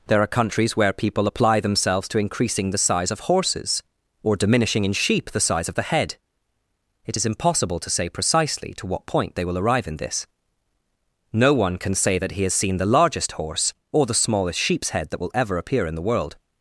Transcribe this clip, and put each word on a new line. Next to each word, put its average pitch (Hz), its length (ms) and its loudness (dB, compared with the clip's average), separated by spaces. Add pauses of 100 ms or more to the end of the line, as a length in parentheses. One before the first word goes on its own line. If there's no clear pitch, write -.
There 107 140 4
are 104 60 4
countries 110 480 0
where 101 180 4
people 104 340 0
apply 110 340 4
themselves 98 500 0
to - 80 0
increasing 104 540 0
the 98 60 -2
size 92 340 0
of 101 100 -6
horses, - 640 0 (400)
or 107 120 2
diminishing 107 500 2
in 98 80 2
sheep - 380 0
the 107 80 -2
size 85 300 0
of 87 60 -10
the - 140 -2
head. 139 260 0 (880)
It - 120 -6
is - 100 -2
impossible 107 540 0
to - 100 -8
say 87 200 -2
precisely - 680 -2
to - 120 -10
what 92 200 -4
point 131 280 -2
they 87 100 -2
will 90 140 -2
arrive 113 280 0
in 78 100 -6
this. - 300 -6 (1040)
No 127 200 6
one 95 240 2
can 92 180 -4
say 92 240 2
that 90 140 -4
he 95 100 -2
has 92 100 0
seen 95 240 0
the 95 160 2
largest 139 400 2
horse - 400 -4 (180)
or 151 140 2
the 113 100 -4
smallest 95 440 0
sheep's - 320 -2
head 80 200 -4
that - 100 -6
will 90 120 -4
ever 104 240 0
appear 95 300 -2
in 80 80 -4
the 82 120 -4
world. 95 300 -2 (240)